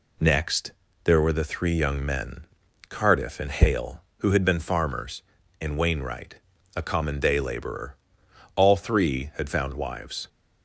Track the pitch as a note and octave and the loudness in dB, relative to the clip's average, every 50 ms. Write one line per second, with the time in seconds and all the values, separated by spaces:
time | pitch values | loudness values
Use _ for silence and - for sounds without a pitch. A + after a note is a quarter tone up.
0 | _ _ _ - D#2 D#2+ C#2+ C#2+ - - - - - - - _ _ _ _ _ | _ _ _ 0 2 2 2 2 0 -2 -4 -4 -4 -8 -18 _ _ _ _ _
1 | _ - E2+ D#2 D#2 E2 D#2 D#2 D#2 - - - F2+ E2+ E2+ E2 D2+ C#2+ C#2+ C#2 | _ 4 4 4 4 2 0 0 -4 -4 -6 -4 -2 0 0 0 0 0 -2 -2
2 | C#2 C#2+ C#2 B1+ A1 - - - - _ _ _ _ _ _ _ - _ - - | -2 -4 -4 -4 -6 -10 -12 -16 -18 _ _ _ _ _ _ _ -20 _ -8 0
3 | G#2+ G#2 F#2+ C2+ A#1+ - - - D2 C#2 C2+ - - D#2+ C2+ A#1+ A#1 B1+ C2+ - | 4 4 4 4 2 -8 -8 -8 -8 -8 4 4 4 4 4 -2 -6 -8 -12 -14
4 | _ _ _ _ - G2+ F#2+ G2+ F#2 F#2 F2 E2 - - F#2 E2+ D#2+ D2 B1 A1+ | _ _ _ _ 0 2 4 4 4 4 2 0 0 0 0 0 0 0 -4 -6
5 | - - - - _ _ _ _ _ _ _ _ D#2 D2+ D2 D2+ E2+ E2+ E2 D2 | -10 -10 -14 -16 _ _ _ _ _ _ _ _ -6 -4 -2 0 0 0 0 -2
6 | C2 B1 A#1+ - - - - - _ _ _ _ _ _ - F2 E2+ - - E2 | -4 -6 -8 -10 -12 -18 -20 -20 _ _ _ _ _ _ -10 -8 -6 -4 -2 -2
7 | D#2 D2+ D2 C#2+ C#2 D2 C#2+ C#2+ C2+ B1 A#1+ A1+ A1+ B1 G#1+ - A1+ - - _ | -2 -2 -2 0 0 2 2 2 0 -2 -6 -6 -6 -8 -8 -8 -10 -12 -14 _
8 | _ _ _ _ _ _ _ - - _ _ - F#2+ G2 G2+ F#2+ - - A2+ G#2 | _ _ _ _ _ _ _ -20 -20 _ _ 6 6 6 6 4 2 0 2 2
9 | F#2 D2+ C2+ C2 C2+ C#2 - - D2+ C#2 - D#2 C2+ C2+ C2+ C#2+ C#2+ B1 A#1+ A1+ | 2 2 0 -2 -6 -6 -6 -6 -6 -2 -2 -2 -2 -4 -6 -6 -8 -8 -8 -12
10 | A1 - - - - - _ _ _ _ _ _ | -12 -12 -12 -12 -12 -14 _ _ _ _ _ _